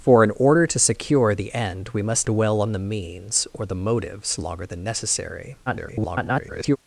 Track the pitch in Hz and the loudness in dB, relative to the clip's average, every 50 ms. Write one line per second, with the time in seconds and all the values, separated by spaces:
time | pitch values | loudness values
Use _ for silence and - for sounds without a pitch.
0 | - 139 123 113 110 104 101 - 127 139 151 170 165 - - 131 - - - - | 8 8 8 8 8 6 4 4 4 6 6 6 4 4 2 2 2 2 2 -2
1 | - - 151 139 120 107 104 101 95 - - 120 113 95 87 92 95 - - 107 | 0 2 4 4 4 4 2 0 -4 -6 -4 -4 -4 -4 -6 -8 -10 -6 -4 -2
2 | 104 110 113 - - - 110 107 110 107 107 107 104 110 107 95 95 101 110 107 | -2 0 0 0 0 0 2 2 2 2 2 2 0 0 -2 -4 -4 -4 -4 -6
3 | 87 85 87 92 98 107 - - - - - - 110 95 95 92 95 107 117 117 | -6 -8 -12 -14 -10 -2 -2 -2 -2 -2 -8 -10 -6 -6 -4 -4 0 0 0 0
4 | - - 95 104 - - - - 80 82 87 90 90 90 90 87 90 110 113 - | -2 -6 -10 -10 -8 -6 -6 -6 -6 -8 -8 -8 -10 -10 -10 -8 -8 -6 -6 -6
5 | - - - - - - 85 85 - - 139 - _ 127 - - 80 80 - - | -4 -4 -4 -4 -4 -10 -12 -12 -14 -16 -18 -10 _ -8 -6 -6 -8 -8 -6 -4
6 | 107 - 90 - 120 120 131 135 - - - - 131 - 139 - _ | -4 -2 -2 -4 -2 -2 -2 -4 -4 -6 -10 -6 0 0 0 0 _